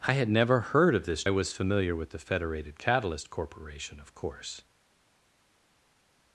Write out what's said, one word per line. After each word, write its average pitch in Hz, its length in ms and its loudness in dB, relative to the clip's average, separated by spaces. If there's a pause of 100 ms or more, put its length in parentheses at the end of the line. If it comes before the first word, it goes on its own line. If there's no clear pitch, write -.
I 127 60 2
had 135 160 2
never 117 320 6
heard 151 360 4
of 82 80 0
this 80 200 -4
I 98 80 2
was 95 200 0
familiar 95 440 0
with 80 160 -6
the - 80 -12
Federated 80 580 -4
Catalyst 107 540 -2
Corporation, 76 680 -10
of 71 160 -20
course. - 480 -10 (1700)